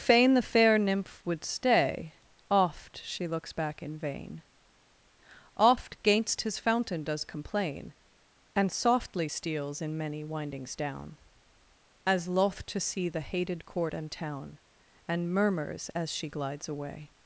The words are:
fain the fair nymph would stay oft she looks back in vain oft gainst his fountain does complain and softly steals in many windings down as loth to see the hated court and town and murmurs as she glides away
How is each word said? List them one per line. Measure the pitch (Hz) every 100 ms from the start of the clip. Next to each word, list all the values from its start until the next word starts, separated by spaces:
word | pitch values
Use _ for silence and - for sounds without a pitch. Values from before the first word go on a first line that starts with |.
fain | - 233 254
the | 262
fair | 240 226 226 214
nymph | 202 196 190 -
would | 170 165
stay | - - 254 208 139 - 160 _ _ _ _
oft | 202 180 - - -
she | - - 170
looks | 160 -
back | - 156 156
in | 147 156
vain | 151 139 - 160 _ _ _ _ _ _ _ _ - - - -
oft | 220 247 - -
gainst | 214 208 220 -
his | 220 -
fountain | 233 233 240 170
does | 151 151
complain | - 151 - 208 175 143 - - _ _ _ _ _ -
and | 196
softly | - 240 240 - 180 160
steals | - 165 151 143 147
in | 151 160
many | 156 151
windings | 151 156 147 135 131 -
down | 147 135 151 151 _ _ _ _ _ _ _ _ -
as | 190 170
loth | 180 196 - -
to | 196
see | - - 175
the | 165
hated | - 185 180 170 -
court | 180 165
and | 170 156
town | - 156 143 147 147 _ _ _ _ -
and | 170 170
murmurs | 190 208 180 147 - - -
as | 160
she | - 151
glides | 151 139 143 -
away | 147 143 151 151 _